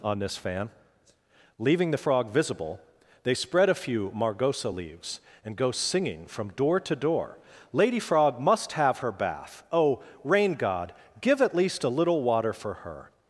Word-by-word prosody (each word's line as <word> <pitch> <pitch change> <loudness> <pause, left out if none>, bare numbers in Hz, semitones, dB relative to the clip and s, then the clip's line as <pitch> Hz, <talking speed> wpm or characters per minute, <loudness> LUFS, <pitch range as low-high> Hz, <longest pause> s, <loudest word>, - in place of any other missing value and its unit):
On 105 -1 -2
this 100 0 -4
fan, 95 +4 -5 0.9
leaving 180 -2 +3
the 140 - +1
frog 125 -4 +1
visible, 105 - -2 0.4
they 125 +1 +2
spread 180 +9 +3
a 185 - +5
few 110 - -4
margosa 115 +5 -1
leaves, 85 -3 -9 0.2
and 110 -1 -10
go 130 -1 +1
singing 120 - -1
from 105 +1 -8
door 145 - +1
to 170 - -3
door, 155 +2 -2 0.3
'Lady 220 +5 +3
frog 150 -9 +3
must 220 +11 +2
have - - +2
her - - -3
bath; - - -6
oh! 150 -7 +3 0.2
rain 200 -2 +4
god, 90 - -3 0.3
give 275 +3 +4
at 170 - +3
least 180 0 +1
a - - +2
little 170 -2 +2
water 115 -3 +1
for - - -8
her.' - - -15
130 Hz, 165 wpm, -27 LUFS, 105-175 Hz, 0.9 s, a